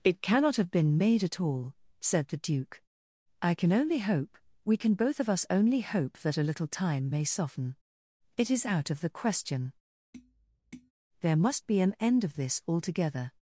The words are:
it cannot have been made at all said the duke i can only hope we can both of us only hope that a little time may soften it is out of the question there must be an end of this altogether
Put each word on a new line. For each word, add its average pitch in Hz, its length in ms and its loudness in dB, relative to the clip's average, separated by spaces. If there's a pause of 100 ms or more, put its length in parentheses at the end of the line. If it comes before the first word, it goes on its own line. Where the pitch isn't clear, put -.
it 180 200 0
cannot 269 320 2
have 180 160 0
been 156 260 4
made 208 260 2
at 175 160 -4
all 135 360 -4 (240)
said 156 300 0
the 147 120 -6
duke 135 400 -4 (580)
i 175 140 2
can 170 180 2
only 294 280 2
hope 190 360 -2 (300)
we 220 100 4
can 214 200 2
both 240 240 0
of 226 100 -2
us 185 220 0
only 226 300 2
hope 165 400 -2
that 156 180 -2
a 151 40 2
little 156 240 -2
time 147 400 -2
may 147 160 -2
soften 135 520 -4 (600)
it 240 120 0
is 254 160 0
out 185 240 0
of 151 120 -2
the - 100 -2
question 135 640 -2 (1500)
there 160 140 2
must 208 300 2
be 208 140 2
an 185 200 2
end 240 240 2
of 156 120 -6
this 131 320 -4
altogether 165 680 -2 (180)